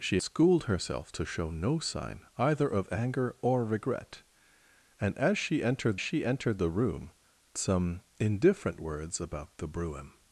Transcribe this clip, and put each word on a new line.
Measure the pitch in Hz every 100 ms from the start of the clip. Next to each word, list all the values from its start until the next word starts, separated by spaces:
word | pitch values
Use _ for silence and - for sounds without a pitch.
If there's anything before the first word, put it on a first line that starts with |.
She | - 95
schooled | - - 170 175 -
herself | 90 - 65 -
to | - 82
show | - 80
no | 80 95 160
sign | - 78 55 52 - -
either | 131 151 143
of | 101 92
anger | 92 123 131 123 -
or | 120 127 113
regret, | 110 135 - - - _ _ _ _ _ _ _ _
and | 101 -
as | 147 208
she | - 160
entered | 117 131 120 95
she | - 156
entered | - - 120 98
the | 85
room | 87 120 73 76 _ _ _ _ -
some | - 92 87 87 _ _
indifferent | 107 101 170 202 - -
words | 80 76 80 -
about | 82 73 76 -
the | 78
brougham. | 82 85 69 71 - _